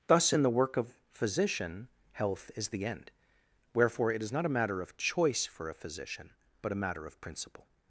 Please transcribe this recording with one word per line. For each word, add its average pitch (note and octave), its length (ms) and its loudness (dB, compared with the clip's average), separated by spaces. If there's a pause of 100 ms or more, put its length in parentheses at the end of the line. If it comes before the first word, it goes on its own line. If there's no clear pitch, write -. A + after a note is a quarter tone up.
Thus E3 260 6
in D#3 80 4
the C3+ 80 6
work B2+ 280 2
of A#2 320 -6
physician G#2+ 760 -4 (260)
health G2+ 420 -4
is A2 140 -6
the G2 160 -4
end: G#2+ 260 -8 (640)
wherefore A#2 380 4
it A2 100 -2
is G#2+ 100 -6
not D3+ 140 0
a E3 40 2
matter A2 320 2
of - 160 -10
choice - 480 2
for - 240 -10
a D#2 40 -8
physician, - 580 -10 (300)
but G#2+ 100 -4
a G2+ 40 -2
matter F2+ 300 -4
of - 160 -14
principle. - 460 -12 (240)